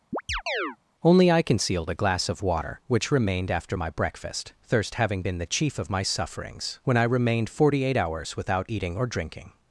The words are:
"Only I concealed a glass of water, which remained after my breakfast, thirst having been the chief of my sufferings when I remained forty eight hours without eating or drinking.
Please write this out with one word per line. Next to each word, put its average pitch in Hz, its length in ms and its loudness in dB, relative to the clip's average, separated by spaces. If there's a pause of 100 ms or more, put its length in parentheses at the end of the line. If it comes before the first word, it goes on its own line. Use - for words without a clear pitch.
(1040)
"Only 180 260 8
I 165 140 4
concealed 92 460 0
a 87 40 -2
glass 92 340 0
of 87 140 -4
water, 85 460 -2
which 117 240 0
remained 98 400 0
after 90 260 -2
my 82 140 -4
breakfast, - 640 -6 (100)
thirst - 300 0
having 101 280 0
been 90 200 -2
the - 60 -2
chief - 340 -2
of 87 100 -6
my 98 140 0
sufferings - 800 -6
when 123 140 4
I 117 60 4
remained 117 440 2
forty 143 360 2
eight 127 120 0
hours 80 400 -2
without 92 320 -2
eating 92 300 -4
or 123 80 0
drinking. 95 460 -6 (180)